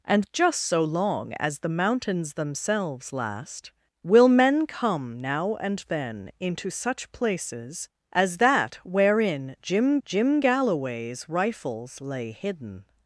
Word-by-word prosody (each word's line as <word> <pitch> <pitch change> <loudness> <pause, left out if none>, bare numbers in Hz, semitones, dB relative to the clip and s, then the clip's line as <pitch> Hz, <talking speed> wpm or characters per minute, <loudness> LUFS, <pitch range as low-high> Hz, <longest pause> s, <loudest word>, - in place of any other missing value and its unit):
And 205 +1 +3
just 345 -1 +3
so 165 -2 +2
long 175 +5 -2
as 150 -1 -3
the 170 - -4
mountains 180 -3 -1
themselves 150 -1 -4
last, 110 -6 -7 0.3
will 230 +9 +9
men 260 +5 +6
come 150 - -3
now 150 - -2
and 200 0 -4
then 115 - -6
into 180 +1 -4
such 245 +7 -5
places 165 - -5 0.3
as 180 -1 +2
that 255 +6 +4
wherein 195 -8 +2
Jim 250 - +2
Jim 255 +11 +2
Galloway's 140 - 0
rifles 160 - -4
lay 130 -5 -7
hidden. 110 - -9
180 Hz, 125 wpm, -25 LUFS, 135-215 Hz, 0.3 s, will